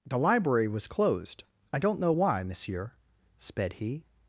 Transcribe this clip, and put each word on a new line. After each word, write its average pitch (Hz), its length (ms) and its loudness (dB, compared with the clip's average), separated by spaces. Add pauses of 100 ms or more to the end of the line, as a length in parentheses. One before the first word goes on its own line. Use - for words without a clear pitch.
"The 127 120 -4
library 143 500 4
was 107 200 -4
closed; 117 560 0 (280)
I 139 80 -2
don't 202 200 0
know 175 120 2
why, 156 340 2
monsieur," 92 500 -6 (440)
sped - 360 -4
he. 127 320 -8 (220)